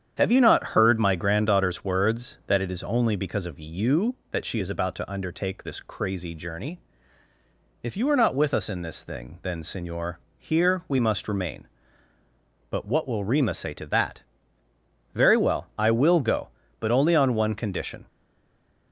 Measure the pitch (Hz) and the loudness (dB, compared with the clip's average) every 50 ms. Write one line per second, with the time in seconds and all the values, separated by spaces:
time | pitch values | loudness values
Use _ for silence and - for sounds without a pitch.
0 | _ _ _ - 120 160 233 262 254 220 170 - - - - - 110 113 120 110 | _ _ _ 0 2 4 4 6 6 6 6 4 2 0 2 4 6 6 4 4
1 | 107 98 95 87 98 101 104 107 107 104 101 98 95 92 87 - - 98 92 92 | 4 2 2 2 2 2 2 2 2 4 4 4 2 0 -2 -4 -4 -2 0 2
2 | 98 110 113 120 120 - - _ _ - 101 95 95 90 92 90 - 78 107 123 | 2 2 0 -2 -6 -10 -12 _ _ 0 0 0 2 -2 -4 -6 -4 -2 0 0
3 | 120 113 107 90 95 87 - 104 87 87 71 76 78 80 82 90 104 123 143 165 | 2 2 0 -2 -4 -4 -4 -4 -4 -4 -8 -8 -12 -8 -4 -2 0 2 2 2
4 | 208 240 254 _ _ _ - 92 - - - 110 95 87 95 92 92 92 - - | 0 -2 -4 _ _ _ -6 -6 -4 -2 -4 -2 -2 -2 -2 -2 -2 -2 -2 -4
5 | 87 - 98 98 92 92 87 - 104 95 95 - - 78 78 - - - - - | -6 -4 -4 -4 -4 -6 -6 -4 -4 -4 -4 -6 -10 -10 -10 -10 -14 -14 -6 -4
6 | 107 95 95 90 87 85 85 78 90 87 82 85 101 147 180 170 _ _ _ _ | -4 -2 -2 -4 -6 -6 -8 -8 -8 -8 -8 -8 -8 -8 -10 -10 _ _ _ _
7 | _ _ _ _ _ _ _ _ _ _ _ _ _ _ _ _ - 123 - 190 | _ _ _ _ _ _ _ _ _ _ _ _ _ _ _ _ -8 -6 -4 -2
8 | 240 294 294 262 233 180 - 135 151 147 - 110 - - 98 90 87 82 76 - | 0 2 4 4 4 2 4 2 2 2 2 0 0 -2 -4 -4 -4 -4 -6 -6
9 | - - 78 62 60 64 82 - - 92 87 82 80 - - 95 87 85 85 85 | -6 -6 -8 -8 -8 -12 -14 -6 -4 -4 -4 -2 -4 -6 -6 -6 -6 -6 -4 -4
10 | 85 87 85 - _ _ _ _ - - 156 160 175 180 185 180 - _ 135 131 | -4 -6 -6 -8 _ _ _ _ -6 -2 0 2 2 2 0 -2 -4 _ 0 2
11 | 117 113 104 - - - 101 98 92 80 58 50 - _ _ _ _ _ _ _ | 2 2 0 0 -2 -2 -2 -2 -2 -4 -6 -10 -16 _ _ _ _ _ _ _
12 | _ _ _ _ _ _ _ _ _ _ _ _ _ _ - 95 - 101 117 160 | _ _ _ _ _ _ _ _ _ _ _ _ _ _ -6 -4 -2 0 -2 0
13 | - 135 117 104 101 98 127 156 135 98 87 - - 80 76 - - 76 104 113 | 0 0 -2 -2 0 0 2 2 2 0 0 -2 -6 -6 -8 -8 -6 0 0 0
14 | 101 71 - - _ _ _ _ _ _ _ _ _ _ _ _ _ _ _ _ | 0 0 -6 -16 _ _ _ _ _ _ _ _ _ _ _ _ _ _ _ _
15 | _ _ _ 107 127 175 220 240 175 101 82 76 85 _ _ - 107 113 113 117 | _ _ _ 2 4 4 4 4 2 0 0 -2 -4 _ _ 0 2 2 2 4
16 | 135 165 175 165 120 107 90 65 - - _ _ _ _ _ _ 113 107 117 131 | 4 4 4 4 2 2 0 0 -4 -10 _ _ _ _ _ _ 0 2 2 2
17 | 143 165 170 156 139 131 120 110 107 107 107 - - 104 90 87 76 - - - | 4 4 4 4 2 2 2 2 0 0 0 -2 -4 -4 -2 -4 -6 -6 -10 -12
18 | - _ _ _ _ _ _ _ _ _ _ _ _ _ _ _ _ _ | -16 _ _ _ _ _ _ _ _ _ _ _ _ _ _ _ _ _